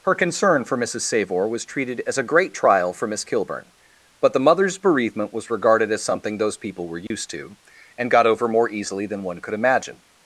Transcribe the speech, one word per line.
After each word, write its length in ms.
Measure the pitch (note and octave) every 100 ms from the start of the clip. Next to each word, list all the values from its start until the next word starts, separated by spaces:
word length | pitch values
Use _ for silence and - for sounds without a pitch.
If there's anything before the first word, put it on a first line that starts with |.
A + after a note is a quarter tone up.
Her 120 | -
concern 500 | F#3 F3+ E3 G3+ D3+
for 120 | A2+ B2+
Missus 280 | A#2 A#2
Savor 420 | - A#2 F#2+ F#2 G#2+
was 160 | A2+
treated 380 | - D3 B2+ A#2+ -
as 100 | B2
a 60 |
great 320 | A#2 D#3+ F#3
trial 360 | - C3 G2 F2+
for 160 | F2+ A2
Miss 160 | G#2+
Kilburn; 480 | - A#2+ F2+ C#2 - _ _ _ _ _
but 140 | C#3
the 60 | C#3
mother's 400 | C#3 E3+ G3 F3+
bereavement 520 | G3+ C#3+ A2+ A2 G#2
was 200 | A2 -
regarded 400 | A2 A2 A2 G#2+
as 100 | G#2+
something 380 | - G2 G#2+ G#2
those 180 | G#2+ -
people 300 | G#2 F#2 E2+
were 100 | E2+
used 320 | G2 G#2+ -
to, 280 | D#2 C#2+ G2+ _ - - -
and 100 | B2
got 160 | A#2+
over 220 | A2+ G#2+ A#2
more 200 | A2+ A#2
easily 380 | G#2 G2 G2
than 160 | G2+ G2+
one 200 | F#2+ F2
could 120 | -
imagine. 480 | G#2+ B2 B2+ - - _ _